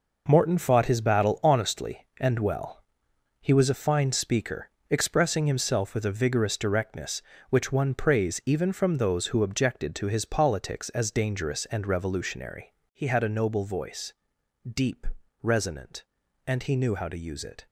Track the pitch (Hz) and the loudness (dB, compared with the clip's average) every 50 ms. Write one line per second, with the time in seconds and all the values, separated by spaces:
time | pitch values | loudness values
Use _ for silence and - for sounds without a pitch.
0 | _ _ _ _ _ - 143 160 170 160 180 175 - - 127 120 117 - 127 113 | _ _ _ _ _ 6 6 6 6 4 0 0 2 4 4 4 4 4 0 0
1 | 110 113 107 104 104 107 - - - 156 143 120 101 - - - - 57 - - | 2 2 2 4 4 2 0 2 4 4 4 4 2 -2 -4 -6 -8 -8 -8 -12
2 | _ _ _ - - 131 120 113 107 98 80 - 50 - - _ _ _ _ _ | _ _ _ -2 0 0 0 2 0 -2 -2 -2 -8 -10 -14 _ _ _ _ _
3 | _ _ _ _ _ _ _ _ - - 135 139 131 131 131 - - 151 151 147 | _ _ _ _ _ _ _ _ 2 4 4 6 6 4 0 -2 -2 0 0 2
4 | 139 131 123 - - - 123 110 - - - - - _ _ _ _ _ 151 - | 0 0 0 -2 -2 0 -2 -2 -2 -4 -10 -10 -10 _ _ _ _ _ -2 -2
5 | - - - - 170 156 - 160 151 147 135 127 - - 135 101 98 - - 117 | -2 0 2 2 2 2 0 0 0 0 0 0 0 0 0 0 0 -2 -4 -2
6 | 104 104 98 107 127 127 123 120 110 98 - - - 104 98 110 110 _ - - | -2 -2 0 0 0 2 2 2 2 0 -2 -2 0 0 0 0 0 _ -10 -12
7 | 71 - - - _ - - - - _ - 127 - - 135 135 139 139 131 - | -8 -8 -8 -10 _ -16 -20 -20 -4 _ 2 2 2 2 0 0 0 0 -2 -2
8 | - 160 147 113 95 85 - - _ - 143 151 180 190 190 - 196 185 165 135 | -2 0 0 2 0 0 -4 -4 _ 0 0 0 0 -2 -2 0 0 0 0 0
9 | 117 95 90 87 - - - 113 107 98 98 - 135 127 - - - 73 80 - | 0 0 0 0 -2 -2 0 0 0 0 0 0 0 0 0 -2 -8 -8 -6 -4
10 | 104 101 107 110 - _ - - 156 143 107 95 - - - - - - - 120 | -4 -2 -2 -2 -4 _ 0 2 2 2 2 -2 -4 -8 -10 -8 -10 -6 -4 -4
11 | 117 110 _ 117 107 107 104 95 80 76 73 - - - - 110 98 101 95 90 | -4 -2 _ 0 0 0 -2 -2 -4 -4 -4 -6 -6 -4 -4 -4 0 0 -2 0
12 | 95 95 92 92 - - - 64 64 58 - - - _ _ _ _ _ _ _ | 0 -2 -2 -2 -4 0 0 0 0 0 -6 -12 -14 _ _ _ _ _ _ _
13 | 156 127 127 120 113 107 107 110 110 110 113 104 98 104 101 85 69 - - - | -2 0 2 2 2 2 2 2 0 2 2 0 0 0 -2 -4 -4 -6 -10 -12
14 | - - _ _ _ _ _ _ _ _ _ _ _ 127 113 - 131 120 - _ | -12 -12 _ _ _ _ _ _ _ _ _ _ _ -6 0 0 0 0 0 _
15 | - - - - _ _ _ _ - 113 117 110 95 95 78 67 64 _ - - | -4 -4 -4 -4 _ _ _ _ 0 0 2 2 0 -2 -8 -8 -14 _ -18 -20
16 | _ _ _ _ _ _ _ _ _ - 131 123 - - 139 127 131 120 101 92 | _ _ _ _ _ _ _ _ _ -4 -4 -4 -2 -2 0 0 0 0 0 -2
17 | 92 82 90 85 82 82 73 67 - 50 50 - - _ | -4 -6 -6 -8 -8 -8 -8 -10 -10 -14 -14 -18 -20 _